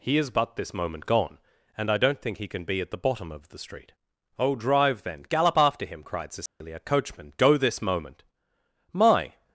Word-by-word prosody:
He 140 +4 +1
is 150 -4 0
but 115 0 -1
this - - -7
moment 85 -5 -6
gone, 115 -8 +1 0.4
and 110 0 -1
I 105 - +3
don't 135 +5 +2
think 110 -4 -7
he 105 - -7
can 90 - -8
be 95 +2 -2
at 90 - -7
the - - -8
bottom 110 -11 -3
of 75 +1 -16
the - - -18
street." - - -14 0.5
"Oh 135 +3 +1
drive 135 0 +2
then, 80 -6 -9
gallop 165 - +2
after 145 -1 +4
him!" 75 - -14
cried - - -9
Cecilia; 80 +1 -11
"coachman! 135 - -3
go 140 +3 +7
this 130 -4 0
moment!" 85 -6 -4 0.7
"My - - +4
115 Hz, 200 wpm, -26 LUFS, 85-140 Hz, 0.7 s, go